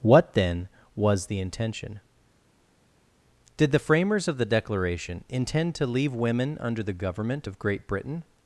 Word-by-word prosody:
What 150 Hz, +9 st, +8 dB
then 90 Hz, -4 st, +1 dB, 0.3 s
was 105 Hz, -3 st, +2 dB
the 105 Hz, -2 st, -4 dB
intention? 105 Hz, +2 st, -6 dB, 1.6 s
Did 155 Hz, -2 st, +5 dB
the 150 Hz, -, +6 dB
framers 180 Hz, +6 st, +3 dB
of 170 Hz, -5 st, 0 dB
the 120 Hz, -, +1 dB
Declaration 90 Hz, -5 st, -1 dB
intend 155 Hz, +6 st, -1 dB
to 145 Hz, -, 0 dB
leave 130 Hz, +3 st, 0 dB
women 120 Hz, +5 st, 0 dB
under 115 Hz, -2 st, -3 dB
the 105 Hz, 0 st, -4 dB
government 105 Hz, -, -4 dB
of 100 Hz, -1 st, -10 dB
Great 100 Hz, -2 st, -2 dB
Britain? 135 Hz, +12 st, -5 dB
115 Hz, 150 wpm, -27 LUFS, 100-145 Hz, 1.6 s, What